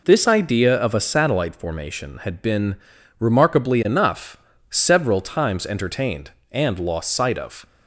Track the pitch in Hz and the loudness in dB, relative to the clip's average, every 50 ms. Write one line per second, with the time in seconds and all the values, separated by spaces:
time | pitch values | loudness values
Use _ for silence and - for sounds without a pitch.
0 | _ - 180 - - 233 220 214 190 147 123 117 123 123 127 117 123 113 110 104 | _ 6 4 6 6 2 2 2 2 2 2 4 4 4 4 2 0 0 0 -2
1 | - - - 151 156 151 110 92 87 85 - _ - 85 82 80 73 73 - - | -2 0 0 0 2 2 2 0 -2 -2 -6 _ -8 -8 -6 -6 -8 -8 -10 -12
2 | - 71 69 - - 104 87 90 - 113 107 104 104 101 98 - _ _ - - | -12 -12 -14 -10 -10 -10 -10 -4 -4 -2 0 0 0 -2 -4 -6 _ _ -20 -20
3 | _ _ _ _ 110 117 117 127 151 165 - 147 123 127 123 120 110 101 120 180 | _ _ _ _ 0 2 4 4 4 4 2 0 2 2 0 2 2 0 0 2
4 | 208 104 85 - - - - _ _ _ _ _ _ _ - - - - 175 180 | 0 0 -2 -4 -12 -18 -20 _ _ _ _ _ _ _ -6 -2 2 4 4 4
5 | 156 120 101 95 - - - 160 151 117 95 90 - - 104 95 98 90 - - | 4 2 0 0 0 -4 -4 -2 -2 0 -2 -4 -4 -6 -6 -4 -4 -6 -4 -4
6 | 135 123 85 71 71 - _ _ _ _ - 127 151 135 98 87 87 87 82 80 | -4 -4 -6 -8 -12 -18 _ _ _ _ -4 -2 -2 -2 -2 -2 -4 -4 -4 -4
7 | - - - - 123 127 107 73 69 57 - - - _ _ _ _ | -4 -6 -4 -2 -2 -2 -2 -4 -8 -12 -16 -20 -20 _ _ _ _